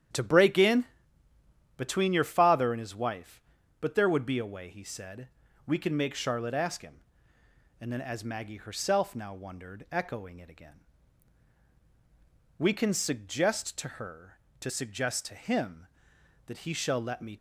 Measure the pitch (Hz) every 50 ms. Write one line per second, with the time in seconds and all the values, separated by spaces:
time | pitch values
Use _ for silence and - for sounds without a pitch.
0 | _ _ - - 123 101 151 170 196 196 196 185 190 214 233 247 247 - _ _
1 | _ _ _ _ _ _ _ _ _ - _ _ _ _ _ - 131 - - 190
2 | 190 190 180 170 147 - - - 175 175 170 135 127 120 117 113 113 98 98 104
3 | 120 120 107 90 85 - - - _ _ _ _ _ _ _ _ - 151 - 214
4 | 208 190 160 143 120 120 131 123 113 101 101 95 90 - 95 104 95 - - -
5 | 98 92 98 117 127 - _ _ _ _ _ _ - - 151 165 - 170 156 147
6 | 143 139 - - - 135 120 117 117 117 127 143 170 175 - - - 80 71 -
7 | _ _ _ _ _ _ _ _ _ _ _ _ _ _ _ _ 117 117 120 123
8 | 131 127 120 107 104 117 113 110 113 104 110 104 - 113 107 - - - 196 202
9 | 190 - - 117 104 101 98 95 95 95 92 90 90 90 95 104 - _ 160 175
10 | 175 - 127 110 98 90 87 87 87 82 82 - 80 78 - - _ _ _ _
11 | _ _ _ _ _ _ _ _ _ _ _ _ _ _ _ _ _ _ _ _
12 | _ _ _ _ - _ _ _ _ _ _ - 147 196 208 - 233 214 190 -
13 | - - 139 113 101 - - 131 170 208 220 - - - - - - - - -
14 | 117 92 80 80 87 98 - _ _ _ _ - - 131 - - 135 110 98 98
15 | 131 123 - - - - 101 - - - 247 226 135 95 85 80 87 _ _ _
16 | _ _ _ _ _ _ _ _ _ - 120 - - 165 160 - - - 135 123
17 | 113 117 120 - 110 110 107 -